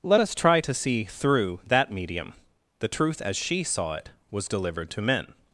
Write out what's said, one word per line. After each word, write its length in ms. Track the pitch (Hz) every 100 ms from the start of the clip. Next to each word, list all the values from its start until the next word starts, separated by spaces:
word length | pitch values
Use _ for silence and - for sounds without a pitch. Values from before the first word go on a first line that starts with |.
Let 160 | 180 214
us 160 | 214
try 280 | - 170 165
to 120 | 151
see 300 | 131 139 120
through 560 | 101 - 139 135 95 90 104
that 240 | 127 -
medium 400 | 98 87 85 - - _ _ _ _
the 80 | 110
truth 320 | - 160 156
as 160 | 101 98
she 280 | - 180
saw 320 | 165 - 85 -
it 160 | - _ _
was 160 | 101 -
delivered 420 | 101 90 82 82
to 100 | -
men. 320 | 110 127 - _ _